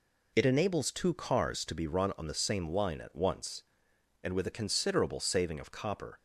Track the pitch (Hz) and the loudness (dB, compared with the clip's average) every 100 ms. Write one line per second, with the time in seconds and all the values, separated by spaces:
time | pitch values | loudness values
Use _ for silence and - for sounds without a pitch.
0 | _ _ _ - 131 131 185 170 123 - | _ _ _ 4 4 4 2 0 -2 0
1 | 180 - - 127 71 - - 80 80 87 | -2 -2 0 2 2 -2 -6 -4 0 2
2 | 98 - 78 71 - 104 82 92 98 69 | 0 0 -6 -2 -2 0 0 0 0 -2
3 | 57 69 92 65 - - _ _ _ _ | -8 0 0 2 -8 -12 _ _ _ _
4 | _ _ 92 92 92 - 104 - 196 185 | _ _ -2 -2 -2 -4 -2 0 2 2
5 | 82 65 - 95 87 76 64 - 110 98 | 2 0 0 2 2 -2 -10 -6 -4 -4
6 | 57 - | -8 -12